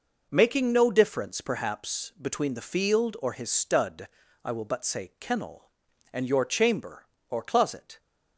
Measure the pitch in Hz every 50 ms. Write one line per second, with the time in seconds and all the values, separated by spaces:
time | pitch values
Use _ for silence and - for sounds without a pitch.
0 | _ _ _ _ _ _ 143 151 226 240 - 277 254 240 240 240 240 247 190 214
1 | 208 - - - 101 95 - - - - 127 113 120 107 107 - - - - -
2 | - - _ - 131 139 - - 147 143 127 113 - - - 180 196 202 214 220
3 | 233 233 208 - - 123 110 - 120 - - - - _ 175 143 117 95 80 -
4 | 101 - _ _ _ _ _ _ _ - 120 113 107 107 127 - - - - 120
5 | 95 90 _ _ - - 247 220 127 80 76 - _ _ _ _ _ _ _ _
6 | _ _ - 127 131 123 135 135 123 - - - 220 240 220 151 104 87 76 -
7 | _ _ _ _ _ _ 127 113 - - - 240 214 143 - - _ - - _
8 | _ _ _ _ _ _ _